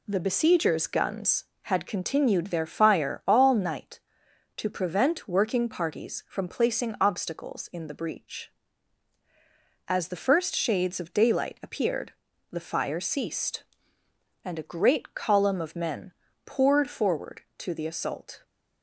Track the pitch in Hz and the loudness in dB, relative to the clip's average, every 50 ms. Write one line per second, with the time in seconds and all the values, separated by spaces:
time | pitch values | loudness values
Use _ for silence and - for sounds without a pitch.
0 | _ - 196 185 170 190 - - - 320 359 339 - 196 165 160 160 - - 160 | _ -2 -4 -2 0 -2 0 2 4 4 4 6 4 2 0 0 -2 -4 -2 -2
1 | 151 58 - - - - - - - _ _ _ _ - 185 180 - - - 185 | -2 -2 -4 -4 -4 -2 -4 -4 -6 _ _ _ _ -2 -2 -2 -2 -2 -4 -4
2 | 175 - - 285 294 247 202 180 170 202 170 165 160 160 - - 214 220 202 170 | -2 0 2 2 4 4 4 2 2 0 -2 -2 -2 -4 2 4 6 6 6 4
3 | 143 135 123 - _ - 208 247 262 269 262 214 180 175 151 123 - _ - - | 0 -2 -4 -4 _ 4 6 6 6 6 4 2 0 -2 -4 -6 -8 _ -20 -20
4 | _ _ _ _ _ _ _ _ _ _ _ - - 214 - - 190 170 156 190 | _ _ _ _ _ _ _ _ _ _ _ -6 -6 -6 -2 -2 -4 0 2 2
5 | 240 311 339 - - - 175 185 214 220 - 240 240 226 - - 175 160 151 139 | 2 2 0 -2 -6 0 2 2 2 2 2 0 0 -2 -2 -2 -4 -4 -2 -6
6 | 110 - - - _ _ - - 180 175 - - 233 240 226 - 240 226 220 - | -10 -10 -10 -12 _ _ -6 -4 -4 -4 2 2 2 2 2 -2 -4 -4 0 2
7 | 185 208 180 - - - 160 - - - - - - - - 175 165 143 160 - | 2 2 2 0 -8 -8 -8 -8 -10 -12 -12 -12 -12 -10 -8 -8 -8 -8 -6 -6
8 | 165 165 127 - _ _ - - - _ _ _ _ _ _ _ _ _ _ _ | -6 -6 -6 -8 _ _ -14 -14 -14 _ _ _ _ _ _ _ _ _ _ _
9 | _ _ _ _ _ _ _ _ _ _ _ _ _ _ _ _ _ - 180 185 | _ _ _ _ _ _ _ _ _ _ _ _ _ _ _ _ _ -2 -2 -2
10 | 165 - 185 - - - 285 359 349 - - - - - 214 180 180 180 180 - | 0 -4 -8 -4 4 4 4 4 4 -2 -4 -2 0 0 0 0 0 -2 -2 -6
11 | 170 - _ 202 214 240 208 156 98 65 - _ - - - - 262 180 - - | -8 -2 _ 4 4 4 4 2 0 -4 -8 _ -14 -14 -4 -2 -2 0 0 -2
12 | - - _ _ _ _ _ _ _ _ - 170 - - - 143 120 120 151 175 | -6 -8 _ _ _ _ _ _ _ _ -10 -8 -8 -4 -4 -2 -2 -2 -4 -4
13 | - - - 294 240 160 - - - - - - _ _ _ _ _ _ _ _ | -4 -4 -4 -4 -4 -4 -6 -6 -6 -6 -8 -10 _ _ _ _ _ _ _ _
14 | _ _ _ _ _ _ _ _ _ 190 170 160 156 - - 170 185 233 311 - | _ _ _ _ _ _ _ _ _ -8 -6 -6 -8 -8 -4 2 4 4 4 2
15 | - - _ - - - 208 202 202 202 196 180 165 151 - 170 170 165 135 104 | -4 -10 _ -8 0 2 4 4 4 2 0 -2 -4 -6 -4 -4 -4 -2 -4 -6
16 | - 185 _ _ _ _ _ _ _ - - - 262 269 285 294 285 269 - - | -10 -14 _ _ _ _ _ _ _ -10 0 2 4 4 4 4 2 0 -2 0
17 | 214 196 170 - 87 - - - _ _ _ - - - 165 160 156 160 165 - | 2 2 2 0 -4 -10 -14 -18 _ _ _ -10 -6 -6 -4 -4 -6 -6 -6 -6
18 | - 147 - - - - - - _ _ _ _ _ _ _ _ | -6 -6 -6 -6 -12 -18 -20 -20 _ _ _ _ _ _ _ _